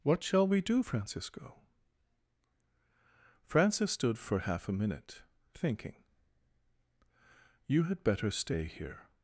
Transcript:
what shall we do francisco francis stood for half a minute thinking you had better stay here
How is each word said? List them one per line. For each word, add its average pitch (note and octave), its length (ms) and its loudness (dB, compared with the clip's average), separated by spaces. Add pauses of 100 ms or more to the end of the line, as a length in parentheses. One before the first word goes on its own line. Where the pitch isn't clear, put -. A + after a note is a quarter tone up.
what D3+ 200 2
shall F#3+ 240 4
we G3 140 4
do A#3 200 2
francisco - 800 -6 (1800)
francis G3 480 2
stood A#2 260 0
for G2 220 -2
half E2+ 300 -4
a G2 80 -2
minute G2 460 -4 (300)
thinking - 500 -6 (1600)
you D#3 160 4
had F3+ 180 -4
better G#2 300 2
stay - 320 -4
here - 460 -12 (140)